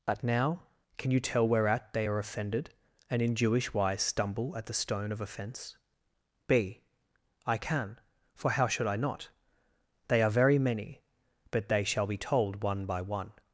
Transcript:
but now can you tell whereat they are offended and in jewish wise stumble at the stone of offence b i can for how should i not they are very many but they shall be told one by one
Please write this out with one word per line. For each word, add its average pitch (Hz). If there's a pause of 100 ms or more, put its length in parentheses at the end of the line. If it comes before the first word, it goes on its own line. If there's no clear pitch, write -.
but 104
now 127 (340)
can 131
you 127
tell 117
whereat 110
they 110
are 104
offended 107 (360)
and 120
in 117
jewish 117
wise 98
stumble 113
at 113
the 117
stone 107
of 107
offence - (720)
b 107 (640)
i 113
can 117 (360)
for -
how 131
should 113
i 101
not 123 (800)
they 117
are 110
very 127
many 113 (520)
but 107
they 104
shall 104
be 101
told 104
one 98
by 92
one 98 (220)